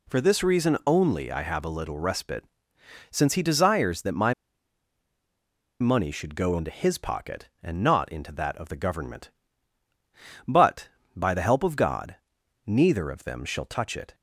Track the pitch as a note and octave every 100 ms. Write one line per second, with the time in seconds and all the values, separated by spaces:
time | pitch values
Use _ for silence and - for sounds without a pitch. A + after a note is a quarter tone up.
0 | _ C3 D#3 G3+ F#3 F3+ D#3+ D3 - E3+
1 | F3+ E2 B1 C2 D#2 D#2 D#2+ D#2+ D#2+ D2+
2 | F2 F#2 - A#1 _ _ _ _ - -
3 | - - C#3+ - E3 D3+ F#3 G#3+ G2+ E2+
4 | G2 E2+ A2 B2 _ _ _ _ _ _
5 | _ _ _ _ _ _ _ _ A#2+ B2+
6 | D2+ D2 D#2 D#2 F2+ E2+ D2+ - F#3 -
7 | - G#1+ - - - _ E2+ E2+ B2+ C3+
8 | C#2 D#2+ D2 D2+ D2+ - D#2+ C#2+ F#2 E2
9 | C2 A#1 - _ _ _ _ _ _ _
10 | _ _ - - - D3 - - - _
11 | _ F#2 F#2 F#2 F2+ C3+ F#3+ C#3 F2+ A1
12 | - - _ _ _ _ - G#2+ F3+ A#2
13 | D2 C2+ - B1 C2 - C2+ - A2+ -
14 | - _